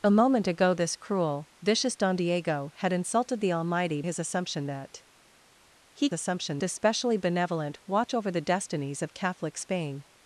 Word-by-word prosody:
A 205 - +7
moment 225 0 +6
ago 180 +1 +4
this 170 -2 0
cruel, 155 -7 -2
vicious 225 +4 +3
Don 190 -2 +2
Diego 170 -5 -1
had 185 -2 0
insulted 230 +7 +1
the 195 -4 +2
Almighty 170 -2 0
his 175 +1 -4
assumption 170 -3 -2
that 140 -1 -9 0.9
He 290 -1 +2
assumption 170 -2 -2
a 190 - +1
specially 220 +5 +2
benevolent 175 -5 -1
watch 215 +6 +1
over 220 -5 0
the 170 -2 -1
destinies 150 -5 -2
of 160 - -5
Catholic 180 -5 -4
Spain. 150 -7 -4
180 Hz, 160 wpm, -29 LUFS, 160-200 Hz, 0.9 s, A